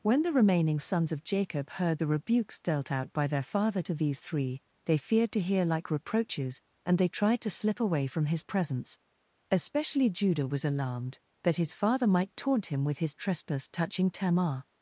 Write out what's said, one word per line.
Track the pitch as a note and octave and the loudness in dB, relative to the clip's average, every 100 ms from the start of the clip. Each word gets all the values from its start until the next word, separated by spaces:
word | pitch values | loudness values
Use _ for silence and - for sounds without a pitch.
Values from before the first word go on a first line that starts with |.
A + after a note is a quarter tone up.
When | G#3+ C4+ | 2 2
the | E4+ | 2
remaining | C#4 G#3 F3 D#3+ D3+ | 4 4 4 2 0
sons | - F3 D#3+ | 0 0 0
of | D3 | -2
Jacob | - G3 G3 D3 C#3 | -2 -2 -2 -4 -6
heard | - F3 D#3 | -2 0 0
the | D3+ | 0
rebukes | D3+ - A#3+ G#3+ - | 0 2 0 0 -4
dealt | - D3 C3+ | -2 -2 0
out | C3+ C3+ | -4 -2
by | - C#3+ | -2 0
their | D3 | -2
father | C3 G3+ A3 G3 | -2 -2 0 -2
to | E3+ | -2
these | D#3 D3+ C#3 | 0 0 -2
three, | - D#3 C3 C3 _ _ | -4 -2 -2 -6 _ _
they | - D#3 | 0 0
feared | - A3+ A3+ | 2 0 2
to | A3 | -2
hear | F3 G3 | 0 0
like | E3+ D#3+ - | 2 0 -2
reproaches, | D3+ - A3+ A3+ - C3 - _ _ | -4 -2 -2 -2 -4 -4 -6 _ _
and | - F3+ | 0 2
they | F3+ | 2
tried | - G#3 A#3+ | 2 0 2
to | A3 - | -2 0
slip | G#3 G#3 | -2 0
away | A3 D#3 | 0 0
from | C3+ E3 D3+ | 0 0 0
his | D#3+ | 0
presence. | - G3+ E3 B2+ - - _ _ _ _ _ | -2 -2 0 -2 -4 -10 _ _ _ _ _
Especially | F#3 - D4 D#4 C#4+ B3 | 0 0 -4 -2 2 0
Judah | F3 G3+ D3+ | 2 0 2
was | C3+ C#3 | 0 0
alarmed, | D3 C#3 C3 B2 B2+ - _ _ | 0 -2 -2 -4 -6 -10 _ _
that | F3 | 0
his | E3 E3 | 0 -2
father | - G#3 B3 | 0 0 2
might | A3+ F#3 F#3+ - | 2 2 0 -4
taunt | - C4 - | 0 0 0
him | C#3 | -2
with | C#3+ D3 | 0 0
his | D#3+ | -4
trespass | - - F3 - C#3 - | -2 -4 -4 -2 -4 -4
touching | - E3+ - F#3 | -4 -4 0 0
Tamar. | - F#3+ F3 F3 C3+ - _ | 0 0 2 0 -4 -10 _